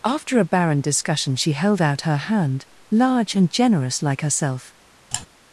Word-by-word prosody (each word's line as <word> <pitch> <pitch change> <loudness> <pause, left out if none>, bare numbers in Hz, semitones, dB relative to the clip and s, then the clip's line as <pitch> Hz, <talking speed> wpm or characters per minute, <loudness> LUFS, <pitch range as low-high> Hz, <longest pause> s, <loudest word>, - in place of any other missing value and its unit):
After 265 -3 0
a 205 - +3
barren 165 -4 +1
discussion 145 0 0
she 130 +6 +1
held 200 +7 +1
out 145 -4 +1
her 155 -3 0
hand, 150 -5 -2 0.2
large 235 -2 +2
and 185 -4 +3
generous 185 - +2
like 140 -1 -2
herself. 140 -3 -2
160 Hz, 150 wpm, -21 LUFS, 140-210 Hz, 0.2 s, a